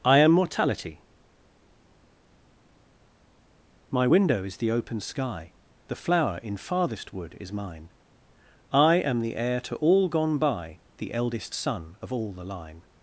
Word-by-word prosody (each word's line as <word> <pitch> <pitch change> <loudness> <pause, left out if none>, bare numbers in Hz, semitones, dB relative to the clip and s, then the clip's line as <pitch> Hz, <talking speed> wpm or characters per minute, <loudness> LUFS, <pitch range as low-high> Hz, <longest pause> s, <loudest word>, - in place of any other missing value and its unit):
I 130 +2 +8
am 155 +2 +9
mortality 175 0 +1 2.9
My 125 -1 +2
window 130 - +4
is 95 -1 -8
the 115 -1 -1
open 115 -1 -3
sky, 100 -8 -6 0.4
The - - -5
flower 165 - +1
in 100 +1 -7
farthest 180 - -3
wood 90 -3 -10
is 100 -2 -11
mine; 90 -6 -9 0.8
I 155 +4 +7
am 140 -9 0
the 115 0 -3
heir 125 +2 -1
to 125 - -7
all 185 +5 +5
gone 155 -2 0
by, 100 - -2 0.2
The - - -7
eldest 120 -1 -3
son 90 - -4
of - - -9
all 110 -4 -3
the 90 -1 -12
line. 85 -4 -11
120 Hz, 145 wpm, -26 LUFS, 95-150 Hz, 2.9 s, am